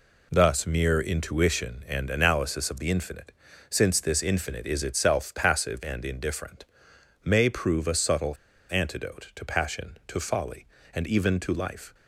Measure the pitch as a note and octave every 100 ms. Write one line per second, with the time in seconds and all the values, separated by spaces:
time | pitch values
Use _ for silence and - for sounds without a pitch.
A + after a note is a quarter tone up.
0 | _ _ _ F2+ F2 C#2+ - E2 E2 D#2+
1 | F2 E2 - D2+ E2+ - A#1+ A#1+ C2 C#2+
2 | C2+ C#2 E2+ D#2 C#2 D2+ - - D2+ F#2
3 | - - - _ - - - - G2+ -
4 | - C#2+ E2 F#2+ - B1 C2 D2+ C#2 -
5 | - C#2 - - F#2 D2+ - A#1 D#2 B1
6 | C2+ B1+ D2 - - - - _ - -
7 | _ _ - G#2+ A#2+ - G2 D#2+ D#2 E2
8 | - D#2 D2 D2 _ _ _ F#2 E2 -
9 | - - - - - - C#2+ - - -
10 | - - - A2 C2 - - _ - -
11 | E2 G#2+ F#2+ F#2 - E2+ F#2 - - _